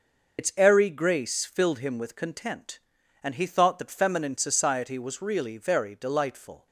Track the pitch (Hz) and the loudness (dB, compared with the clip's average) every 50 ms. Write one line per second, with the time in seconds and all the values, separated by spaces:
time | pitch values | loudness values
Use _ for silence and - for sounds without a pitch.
0 | _ _ _ _ _ _ _ - - - _ - 190 202 208 202 202 196 151 127 | _ _ _ _ _ _ _ -8 -8 -6 _ 6 6 8 8 8 6 2 0 0
1 | 156 180 180 147 120 - - - - - - - 185 175 151 117 127 139 123 117 | 0 0 2 0 -2 -4 -6 -6 -6 -4 0 2 2 2 2 -2 -4 -6 -4 -6
2 | 117 - - - 170 165 160 - - 233 165 - _ - - - _ _ _ _ | -6 -8 -6 -8 -8 -8 -8 -8 -8 -8 -8 -8 _ -18 -18 -18 _ _ _ _
3 | _ _ _ _ - 139 123 127 185 180 - - 180 180 175 - 175 - - - | _ _ _ _ -8 -8 -4 -4 -6 -2 4 4 4 4 4 -2 -12 -14 -2 0
4 | 196 190 180 170 151 139 131 - - 147 - - - 147 135 127 120 - 131 127 | 0 0 2 -2 -2 -4 -4 -4 -2 0 0 0 2 0 0 0 -4 -6 -8 -8
5 | 120 131 131 - 190 208 214 180 131 113 110 110 - - 180 147 110 101 104 _ | -8 -10 -10 -8 -6 -4 -4 -2 -4 -4 -10 -6 -2 0 2 2 0 -2 -10 _
6 | - 131 143 151 147 135 - - - - 87 - _ _ | -6 -2 0 0 -2 -2 -6 -12 -20 -20 -20 -20 _ _